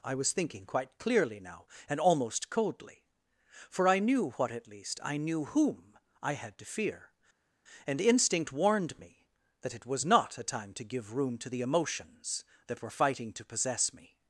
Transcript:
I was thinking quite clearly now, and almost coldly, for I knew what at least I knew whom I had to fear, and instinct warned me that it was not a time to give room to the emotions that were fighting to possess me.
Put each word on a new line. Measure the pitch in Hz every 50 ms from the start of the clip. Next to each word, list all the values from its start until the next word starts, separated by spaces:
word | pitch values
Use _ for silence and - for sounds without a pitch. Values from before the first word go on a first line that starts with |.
| -
I | 127 135
was | 131 135 - -
thinking | 196 175 - - 101 98
quite | - - 131 131 - _
clearly | _ - 226 247 214 165 120 107 101
now, | 92 87 85 90 - _ - - -
and | - 147 147
almost | 156 180 175 147 123 110 - - - _
coldly, | - 226 220 180 - - - - - _ _ _ _ _ _ _ _ _ _ _ - - - _
for | - - 180
I | 185 190 196
knew | 202 226 269 262 202 131
what | - - 131 113
at | 117 117 -
least | - 104 101 95 - - - -
I | 139 147
knew | 147 151 160 160 160 147
whom | - - 294 311 254 - - - - - - _ _ _ _
I | - 135 147
had | 120 - 107 - -
to | -
fear, | - - - 214 160 - - - - _ _ _ _ _ _ _ _ _ _ _ - - - -
and | - 139 139
instinct | 190 233 240 254 - - - 170 156 -
warned | 131 139 175 208 214 208 180 147 - -
me | 92 - _ _ _ _ _ _ _ _ _ _
that | - 131 120
it | 113 -
was | 120 135 127 131
not | 165 226 233 113 - -
a | - 113
time | - - 117 104 98 95
to | - 120
give | 104 123 127 110 101 113
room | 135 139 131 120
to | 113 - 127
the | 127 123
emotions | 120 123 151 175 156 - - - - - - _ - - - - - _ - _ _
that | - 120 -
were | - 110
fighting | - - 151 139 131 - 120 110 98
to | - 110
possess | - 117 107 - 127 120 - - - -
me. | - - - _ _ _